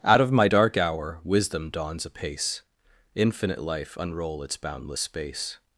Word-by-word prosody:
Out -, -, +9 dB
of 130 Hz, -1 st, +4 dB
my 130 Hz, -6 st, +7 dB
dark 105 Hz, +2 st, +6 dB
hour 80 Hz, -1 st, 0 dB
wisdom 90 Hz, -5 st, +1 dB
dawns 80 Hz, +2 st, -5 dB
apace. -, -, -4 dB, 0.5 s
Infinite 105 Hz, -3 st, +1 dB
Life 80 Hz, -2 st, -6 dB
unroll 80 Hz, -4 st, -6 dB
its 70 Hz, -, -5 dB
boundless -, -, -7 dB
space 70 Hz, -, -4 dB
85 Hz, 145 wpm, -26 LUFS, 80-105 Hz, 0.5 s, Out